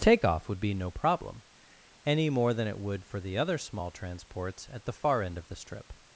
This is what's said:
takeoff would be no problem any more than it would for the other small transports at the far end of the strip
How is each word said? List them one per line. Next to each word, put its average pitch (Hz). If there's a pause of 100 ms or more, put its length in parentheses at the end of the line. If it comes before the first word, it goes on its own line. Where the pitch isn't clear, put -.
takeoff 101
would 101
be 101
no 92
problem 117 (640)
any 151
more 120
than 110
it 101
would 98
for -
the 95
other 160
small 90
transports 90
at -
the 131
far 135
end 87
of 85
the 87
strip - (220)